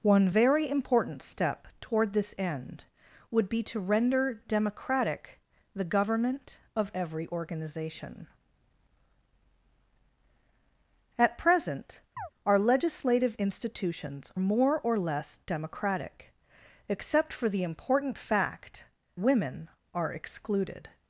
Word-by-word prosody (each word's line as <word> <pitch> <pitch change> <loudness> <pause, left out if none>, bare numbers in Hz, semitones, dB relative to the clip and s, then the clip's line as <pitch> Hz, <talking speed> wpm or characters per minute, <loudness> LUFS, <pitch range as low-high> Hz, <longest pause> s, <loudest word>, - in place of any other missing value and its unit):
One 200 -3 +6
very 260 +10 +5
important 265 -4 +1
step - - -3
toward 220 -3 +1
this 210 -1 0
end 155 -10 -5 0.5
would 225 -4 +2
be 230 0 0
to 220 +1 -3
render 240 +5 +2
democratic 215 +5 -1 0.4
the 195 - -2
government 225 +8 0 0.2
of 210 -2 -1
every 165 -3 -4
organization. 160 -2 -7 2.9
At 235 0 +5
present, 345 0 +2 0.5
our 200 -1 +7
legislative 250 0 +3
institutions 180 - -4
more 250 +11 +3
or 230 -2 +1
less 155 -4 -3
democratic, 180 +3 -4 0.6
except 310 0 +2
for 230 - 0
the 200 -3 -1
important 260 - -1
fact - - -1 0.4
women 195 - +1 0.3
are 170 -2 -2
excluded. 195 +4 -4
210 Hz, 95 wpm, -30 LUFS, 180-245 Hz, 2.9 s, our